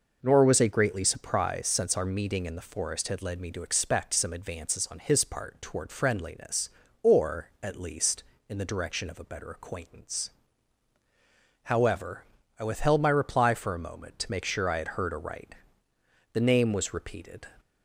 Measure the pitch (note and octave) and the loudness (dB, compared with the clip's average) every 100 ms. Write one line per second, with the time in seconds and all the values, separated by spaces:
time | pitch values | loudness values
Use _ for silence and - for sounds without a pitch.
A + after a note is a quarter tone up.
0 | _ _ B2+ C#3 C3+ B2+ A#2 A2+ G#2+ G2 | _ _ 6 8 8 8 6 4 2 2
1 | - - - G2+ F2+ F2 - - F#2 - | -2 -2 -2 0 0 -2 -2 -2 0 -2
2 | F#2 G2 G2+ G2 F2+ E2 - G#2 D#2+ D#2+ | -2 -2 -2 -2 -4 -8 -10 -6 -6 -4
3 | - G2 F#2 F2+ F2 E2 E2+ - - A2+ | -4 -4 -6 -6 -8 -8 -2 -2 0 -2
4 | - - F2+ E2+ F#2+ E2 D2+ - - F2+ | 0 -2 -2 -4 -8 -10 -6 -4 -6 -8
5 | - D3 - - - - - F2+ - - | 2 2 2 -6 -10 -14 -10 -8 -8 -2
6 | C#3 G#2+ D#2+ D#2 - - - _ _ _ | 0 0 -6 -12 -6 -6 -6 _ _ _
7 | A3+ F3 D#2 E2 - _ G#2 F2 F2 D#2 | 6 6 4 -4 -10 _ -10 -8 -10 -2
8 | - - - _ _ G2+ F#2+ G2 E2 - | -2 -2 -10 _ _ -6 -4 -4 -4 -6
9 | F2 D#2+ - D#2+ - - - F2+ - - | -8 -12 -14 -12 -12 -14 -12 -12 -12 -20
10 | - - - _ _ _ _ _ _ _ | -10 -8 -8 _ _ _ _ _ _ _
11 | _ _ _ _ _ _ - A#2+ A#2+ F#2 | _ _ _ _ _ _ 0 4 4 2
12 | F2+ G2+ - _ _ _ A2 G#2+ D3 D3+ | -6 -12 -16 _ _ _ -4 2 4 6
13 | D3+ C#3+ - C3 A#2+ A#2 G#2 E2+ D#2+ E2 | 4 2 2 4 4 2 -4 -6 -8 -12
14 | D#2+ - - F2+ - - F#2 E2 D#2+ - | -16 -12 -6 -4 -4 -2 0 -2 -4 -4
15 | F2+ D#2 - - - - _ _ _ _ | -4 -4 -8 -10 -14 -20 _ _ _ _
16 | _ _ _ A2+ A#2+ B2 A#2 G2+ - F2 | _ _ _ 0 4 6 4 2 -2 -6
17 | - F#2+ E2+ F#2 - - _ _ | -8 -14 -14 -18 -18 -20 _ _